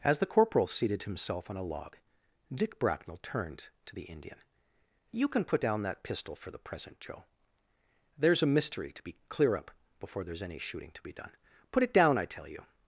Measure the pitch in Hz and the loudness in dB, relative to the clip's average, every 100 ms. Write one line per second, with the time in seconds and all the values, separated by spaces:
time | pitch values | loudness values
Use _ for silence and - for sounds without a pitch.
0 | 143 147 190 - 226 131 92 - 113 101 | 2 2 4 4 6 4 2 0 0 0
1 | - 95 - 90 - 95 90 76 76 - | -4 -6 -4 -4 -4 -6 -4 -6 -8 -18
2 | _ _ _ _ _ 131 220 - 110 76 | _ _ _ _ _ -4 -4 0 0 0
3 | - 82 - 127 85 - - _ - - | -6 -14 -4 -4 -4 -8 -16 _ -14 -12
4 | - 80 78 - _ _ _ _ _ _ | -12 -14 -14 -16 _ _ _ _ _ _
5 | _ 226 285 262 - 151 117 107 98 - | _ -2 0 2 2 2 2 0 -2 -6
6 | - 104 - 76 - - - - - - | -6 -6 -6 -12 -12 -14 -10 -10 -10 -16
7 | - - - _ _ _ _ _ _ _ | -16 -16 -18 _ _ _ _ _ _ _
8 | _ - 156 165 147 147 - - 73 - | _ 2 4 6 6 4 2 -6 -8 -10
9 | - - _ - 139 92 - - _ _ | -14 -16 _ 4 4 4 -4 -20 _ _
10 | - 101 87 82 92 78 - 82 - - | -8 -6 -6 -8 -8 -8 -8 -8 -10 -14
11 | - - - _ _ _ _ 262 247 190 | -14 -12 -16 _ _ _ _ 2 6 8
12 | 160 123 85 - 76 78 - _ | 8 6 0 -8 -12 -14 -16 _